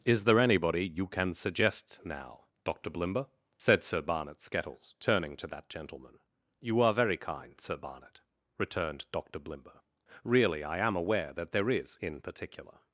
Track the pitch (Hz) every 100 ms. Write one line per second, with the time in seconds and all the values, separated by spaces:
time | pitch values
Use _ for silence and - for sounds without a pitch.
0 | - 117 107 113 123 95 82 85 95 80
1 | 92 95 92 85 101 85 107 - - -
2 | 85 71 64 57 _ _ - 80 85 80
3 | 87 107 139 _ _ _ - 104 - 82
4 | 76 80 73 76 - 90 78 64 - -
5 | - 101 78 71 78 73 _ 82 76 67
6 | 64 - _ _ _ _ 120 113 117 107
7 | 117 87 - 73 65 - - 76 71 65
8 | - - _ _ _ - 98 95 80 73
9 | - 85 - 80 73 71 64 - _ _
10 | _ - 117 123 107 78 76 87 110 92
11 | 87 107 76 82 82 104 104 110 - -
12 | 85 73 - - - - 69 - _